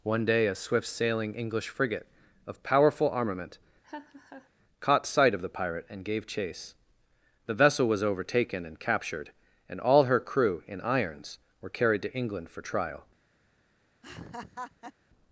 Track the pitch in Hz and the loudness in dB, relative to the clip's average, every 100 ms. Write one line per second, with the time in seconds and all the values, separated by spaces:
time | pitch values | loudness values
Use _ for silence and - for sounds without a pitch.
0 | 107 113 110 113 107 95 - 120 - - | 0 0 4 4 4 0 0 -2 -2 -2
1 | 117 113 107 107 113 110 - - 131 101 | 0 0 -4 -6 -4 -4 -6 -4 -2 -2
2 | - _ _ _ - 104 - 135 147 139 | -8 _ _ _ -16 -12 2 6 6 4
3 | 151 113 113 92 85 - _ _ _ 294 | 0 0 -2 -4 -8 -14 _ _ _ -16
4 | 285 277 - 269 _ _ _ _ - 143 | -16 -20 -20 -20 _ _ _ _ 2 2
5 | - - 135 98 90 - 90 82 - 101 | 2 6 6 4 -6 -4 -4 -4 -8 -10
6 | 92 107 101 - 90 - - - _ _ | -4 -4 -4 -6 -4 -6 -14 -18 _ _
7 | _ _ _ _ - 107 143 143 120 104 | _ _ _ _ -8 4 4 6 2 4
8 | 104 92 92 123 117 95 82 78 - 107 | 2 0 0 0 0 -4 -8 -8 -2 -2
9 | - 80 71 _ _ _ _ 95 123 143 | -2 -8 -10 _ _ _ _ -4 4 6
10 | 127 123 - 139 117 82 - 98 107 131 | 6 2 0 0 2 0 -8 -8 -2 0
11 | 92 76 - - _ _ 95 - 117 104 | -2 -6 -16 -18 _ _ -14 0 2 2
12 | 104 127 120 98 82 - - 107 82 73 | -2 -4 -4 -6 -8 -12 -4 -4 -4 -8
13 | - _ _ _ _ _ _ _ _ _ | -16 _ _ _ _ _ _ _ _ _
14 | - - - 233 - - 254 _ 233 _ | -18 -16 -14 -14 -14 -12 -14 _ -20 _
15 | _ _ _ | _ _ _